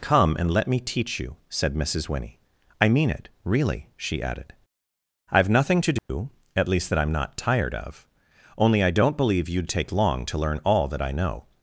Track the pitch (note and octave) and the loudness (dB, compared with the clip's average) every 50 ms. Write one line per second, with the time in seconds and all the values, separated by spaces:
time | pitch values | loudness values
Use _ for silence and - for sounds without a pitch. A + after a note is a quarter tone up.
0 | - - D3 C#3 G2 D#2 D#2 D#2+ E2+ E2+ E2+ G#2 - B2 B2+ B2 B2 - - B2 | 0 4 4 6 6 4 4 2 0 2 2 0 2 0 -2 -2 -2 -4 -4 -4
1 | A#2 - - - B1 B1+ - _ _ _ - - - D2 C#2 D2+ D#2 - - D#2+ | -4 -4 -6 -8 -8 -10 -12 _ _ _ -6 -2 -2 -2 0 -2 -2 -2 -4 -6
2 | C#2+ - D#2 C2+ B1 A#1+ - _ _ _ _ _ _ _ _ _ A2 G#2+ A2+ C#3+ | -4 -4 -4 -6 -6 -10 -16 _ _ _ _ _ _ _ _ _ 2 4 4 2
3 | D#3+ A#2 D2+ - - - _ _ _ F2 G#2 C3+ D3+ G#2 B1+ A#1 - _ _ _ | 2 0 -2 -6 -10 -20 _ _ _ -2 0 0 0 -2 -2 -4 -8 _ _ _
4 | - - - C2+ B1 B1+ A1 - - - - _ _ _ _ _ _ _ _ _ | -8 -6 -6 -4 -4 -6 -8 -8 -12 -18 -20 _ _ _ _ _ _ _ _ _
5 | _ _ _ _ _ _ - F#2+ F#2+ F#2+ G#2+ B2+ C#3+ - F3+ F3+ - - C#3+ A#2 | _ _ _ _ _ _ 4 4 4 6 4 2 4 2 0 2 2 0 -2 -2
6 | _ - B2+ D2 A2 C#3+ _ _ _ _ _ - F2+ F2 F#2 F2+ - - F2+ D#2+ | _ -4 -6 -6 -6 -8 _ _ _ _ _ 0 0 2 0 0 0 0 0 0
7 | D2 D#2 D#2+ D2+ C2+ - _ - - A#2 B2+ B2 D#2+ B1 - A1 - - - - | 0 0 -2 -2 -4 -6 _ -6 -2 -2 0 0 0 -2 -4 -8 -10 -12 -16 -16
8 | _ _ _ _ _ _ _ _ _ - - - A2 A2+ A2 G#2 F#2+ F2+ E2+ G#2 | _ _ _ _ _ _ _ _ _ -20 0 2 4 4 4 4 4 4 4 4
9 | A2 C#3+ - D3 C#3 A2+ G2 F2+ D#2+ E2+ F2 F2+ E2+ - - F#2 D#2 - E2+ G2 | 2 2 2 0 0 2 2 0 0 -2 -2 -4 -4 -2 -4 -4 -4 -2 0 0
10 | G#2+ F2+ C2 B1+ B1 - - D2+ D#2 D#2 D2+ D2 - G2 G#2+ G2 D2 C2+ D2 C#2 | 2 2 0 -2 -6 -6 -4 -2 -2 -2 -2 -2 0 2 2 2 0 -2 -2 -4
11 | C#2+ C2+ C2+ D#2+ F#2 D#2 G1+ - - _ _ _ | -4 -4 -2 -2 -2 -2 -4 -8 -12 _ _ _